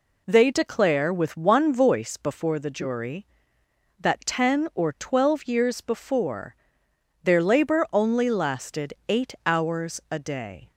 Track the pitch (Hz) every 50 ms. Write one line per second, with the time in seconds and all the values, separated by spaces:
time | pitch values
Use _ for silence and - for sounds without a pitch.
0 | _ _ _ _ _ - 185 226 233 277 254 - 311 - - - 208 175 147 139
1 | 143 165 190 175 165 151 - 160 160 190 220 269 311 311 262 233 262 247 165 107
2 | 113 - - - - 147 - - - 160 156 151 139 147 135 - 139 135 123 117
3 | 117 120 143 190 214 _ _ _ _ _ _ _ _ _ _ _ _ _ _ _
4 | 175 180 - - - - - - 247 254 277 285 311 - _ - 170 156 - _
5 | - - 262 254 269 294 311 285 - - 240 233 240 247 233 - _ - 233 -
6 | - - 277 262 185 143 113 98 - - _ _ _ _ _ _ _ _ _ _
7 | _ _ _ _ - 185 175 170 165 185 226 294 311 262 311 320 330 - - 208
8 | 214 226 233 240 240 247 233 190 160 143 131 131 - - - 156 147 147 - _
9 | _ - 202 240 254 - - _ _ 165 165 165 165 160 165 165 165 170 - -
10 | _ _ 156 156 139 - 143 131 117 101 92 - 117 - _